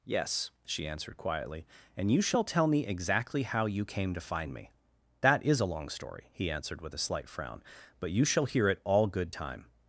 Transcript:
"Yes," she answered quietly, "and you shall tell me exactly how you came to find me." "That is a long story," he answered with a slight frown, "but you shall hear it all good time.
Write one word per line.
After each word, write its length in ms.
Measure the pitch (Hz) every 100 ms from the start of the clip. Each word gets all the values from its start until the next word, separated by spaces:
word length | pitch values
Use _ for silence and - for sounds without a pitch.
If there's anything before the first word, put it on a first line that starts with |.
"Yes," 460 | - 110 73 - - _
she 220 | - - 76
answered 300 | 78 - -
quietly, 480 | - 80 71 78 - - -
"and 160 | - 98
you 100 | 143
shall 220 | 202 -
tell 240 | - 170 156
me 180 | 151
exactly 580 | 104 87 87 98 120 143
how 220 | 123 113
you 200 | 110 101
came 280 | 104 - 95
to 80 | 87
find 320 | - 82 78
me." 180 | 60 53 _ _ _ _ _
"That 220 | 127 143
is 160 | - 139
a 60 |
long 240 | 95 80 73
story," 400 | - 60 50 -
he 180 | - 90
answered 320 | 76 - 80
with 120 | 78
a 40 | 69
slight 320 | - 82 62
frown, 340 | - 65 55 - - - _
"but 120 | 90
you 140 | 95
shall 200 | 147 -
hear 240 | 139 131 101
it 120 | 92
all 240 | 95 101 110
good 240 | 92 87
time. 380 | - 71 58 - _